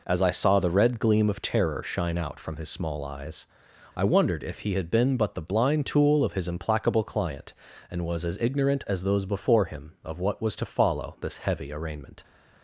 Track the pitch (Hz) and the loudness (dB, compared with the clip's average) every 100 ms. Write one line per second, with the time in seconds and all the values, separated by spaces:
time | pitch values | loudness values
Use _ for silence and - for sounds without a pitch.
0 | - 90 92 - 101 98 87 90 120 120 | 0 2 2 2 2 4 4 4 2 2
1 | 113 107 107 98 - 117 85 73 - - | 2 4 2 0 -2 0 0 -2 -4 -2
2 | 87 85 87 - - 82 80 - 82 76 | 0 0 -4 -6 -8 -6 -6 -4 -4 -4
3 | 69 69 71 - - _ _ - - - | -6 -8 -10 -10 -14 _ _ -20 -14 -2
4 | 101 175 143 80 - - 110 92 85 113 | 2 4 2 0 -4 -4 -2 -2 2 2
5 | 127 127 104 - 80 104 127 156 - 147 | 2 2 0 -2 -2 0 2 0 2 4
6 | 147 151 117 - 87 87 - 110 - 107 | 4 4 2 0 -2 -2 0 2 2 0
7 | 107 110 87 69 - - - - - 87 | 0 -2 -2 -4 -12 -20 -20 -20 -8 -4
8 | 85 85 85 95 120 139 139 139 - 95 | -2 -2 -2 -2 -2 0 0 0 -2 -2
9 | 95 101 98 101 - 113 95 73 76 - | 2 0 0 -2 4 4 2 -4 -12 -14
10 | - 82 95 - 110 - - - 101 73 | -10 -4 -4 -2 -4 -2 -4 2 2 2
11 | 67 - 80 - - 85 69 73 80 76 | -6 -6 -8 -4 -2 -2 -4 -6 -6 -8
12 | - - - _ _ _ | -12 -18 -20 _ _ _